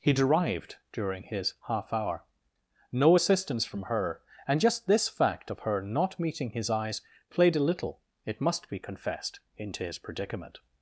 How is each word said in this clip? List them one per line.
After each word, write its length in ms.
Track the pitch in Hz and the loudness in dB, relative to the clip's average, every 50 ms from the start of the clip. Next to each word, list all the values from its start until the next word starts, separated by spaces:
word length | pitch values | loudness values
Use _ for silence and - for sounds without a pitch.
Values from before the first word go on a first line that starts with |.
He 120 | _ 151 139 | _ 2 4
derived 640 | 131 135 131 156 175 175 131 92 82 - - - _ _ _ | 4 4 4 4 2 2 0 -2 -4 -6 -10 -20 _ _ _
during 320 | - 117 104 98 95 92 - | -6 -4 -2 -2 -2 -4 -6
his 300 | - 107 101 92 - - _ - | -6 -6 -4 -4 -4 -8 _ -6
half 260 | - 117 107 - - 113 | -4 -4 -4 -2 -2 -4
hour 300 | 110 107 95 85 82 _ _ _ _ _ _ _ _ _ _ _ _ _ _ | -2 -2 -2 -4 -6 _ _ _ _ _ _ _ _ _ _ _ _ _ _
no 240 | - 123 139 160 180 | 0 6 8 8 8
assistance 520 | - - - 196 185 - - 127 113 - | 8 6 4 2 2 2 -4 -4 -4 -4
from 180 | - - 101 98 | -6 -6 -10 -4
her, 380 | - 123 110 95 85 82 - _ _ - - - | -2 0 0 0 -2 -4 -6 _ _ -20 -12 -2
and 120 | - 139 156 | -2 0 4
just 280 | 185 226 - - _ | 4 2 2 0 _
this 220 | - 202 226 - - | 2 2 2 2 -4
fact 420 | - - 147 110 85 - - - | 0 2 0 0 0 -4 -8 -10
of 100 | 104 - | -10 -6
her 220 | - 110 104 98 | -2 -2 -2 -2
not 360 | 95 101 110 135 180 185 - | -2 -2 -2 -2 -2 -2 -2
meeting 320 | - 165 165 - - 139 117 | -4 -4 -4 -4 -4 -6 -4
his 200 | - 117 107 - | -4 -4 -2 -2
eyes 320 | 110 110 107 92 - - _ _ _ _ _ _ | -2 -2 -2 -4 -6 -8 _ _ _ _ _ _
played 260 | - - 175 175 156 | 2 4 4 4 6
a 40 | 151 | 4
little, 400 | 139 156 185 - - 80 - _ _ _ _ _ _ | 2 2 0 -2 -6 -8 -10 _ _ _ _ _ _
it 140 | 110 107 _ | -8 -6 _
must 300 | 135 160 170 - - _ | -2 -2 -2 -2 -8 _
be 100 | 104 95 | -10 -8
confessed, 600 | - - 98 - - - 82 - - - - - _ _ _ | -8 -10 -12 -6 -6 -6 -6 -6 -10 -12 -14 -14 _ _ _
into 260 | - 107 104 90 - 95 | -12 -10 -10 -6 -6 -6
his 140 | 87 82 | -8 -8
predicament. 640 | - - - 85 - 98 - - 92 78 - - - _ _ _ _ | -10 -12 -10 -8 -8 -6 -6 -6 -10 -10 -14 -18 -20 _ _ _ _